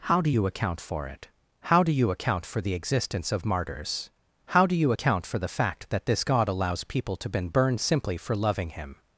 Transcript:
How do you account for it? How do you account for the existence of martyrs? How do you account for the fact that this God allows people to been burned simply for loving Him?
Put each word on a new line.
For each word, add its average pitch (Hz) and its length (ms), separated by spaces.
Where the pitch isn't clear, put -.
How 175 140
do 156 120
you 110 180
account 90 340
for 73 280
it? - 180
How 175 240
do 165 80
you 123 220
account 92 340
for - 140
the 95 120
existence 98 600
of 92 120
martyrs? 90 680
How 185 180
do 180 120
you 147 160
account 107 360
for - 120
the 101 100
fact - 400
that - 160
this 113 180
God 120 280
allows 92 340
people 110 360
to - 120
been 92 200
burned 131 300
simply 110 380
for - 180
loving 101 340
Him? 71 260